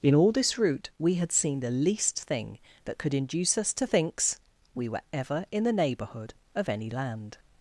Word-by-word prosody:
In 140 0 +7
all 180 +8 +8
this 260 +2 +2
route 180 -12 +1
we 170 +3 +2
had 175 -1 -2
seen 145 -4 +3
the 120 -2 -4
least 160 - +2
thing - - -5 0.3
that - - -7
could 150 -4 -2
induce 160 - +1
us 215 - +1
to 260 - -1
thinks 170 -10 +2 0.4
we 125 -1 -4
were 115 - -5
ever 145 +6 -3
in 210 +1 -1
the 235 0 +2
neighbourhood 120 - -3 0.2
of 205 -1 -2
any 110 +2 -4
land. 115 -4 -7
150 Hz, 195 wpm, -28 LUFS, 125-190 Hz, 0.4 s, all